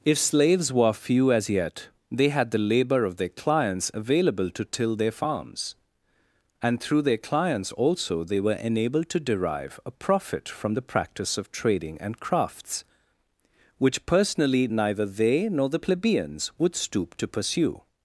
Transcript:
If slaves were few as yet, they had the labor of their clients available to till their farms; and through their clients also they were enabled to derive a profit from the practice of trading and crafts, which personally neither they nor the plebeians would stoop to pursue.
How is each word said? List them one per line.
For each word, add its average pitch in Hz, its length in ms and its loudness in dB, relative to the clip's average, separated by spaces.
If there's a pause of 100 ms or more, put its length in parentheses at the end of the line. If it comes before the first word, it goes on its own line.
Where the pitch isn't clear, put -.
If 151 140 4
slaves 151 560 4
were 117 200 6
few 127 380 2
as 113 160 2
yet, 90 420 -2 (220)
they 135 180 2
had 135 200 0
the 110 80 0
labor 120 480 2
of 90 120 -4
their 92 120 -2
clients 117 640 -2
available 110 560 0
to 104 160 -6
till 113 300 -2
their 110 160 0
farms; 110 640 -6 (840)
and 120 220 0
through 151 220 2
their 123 160 2
clients 147 540 -2
also 120 500 0
they 98 160 -2
were 104 160 2
enabled 117 540 0
to 175 100 -2
derive 90 680 -2
a - 60 -8
profit - 580 -2
from - 240 -4
the 123 160 -4
practice - 480 -2
of - 160 -8
trading 80 460 -2
and 107 200 -8
crafts, - 680 -4 (920)
which - 280 0
personally 143 600 2
neither 107 380 0
they 113 440 0
nor 143 200 0
the 160 120 -2
plebeians 170 800 -2
would 170 180 0
stoop - 400 -4
to 110 120 -4
pursue. 113 540 -2 (220)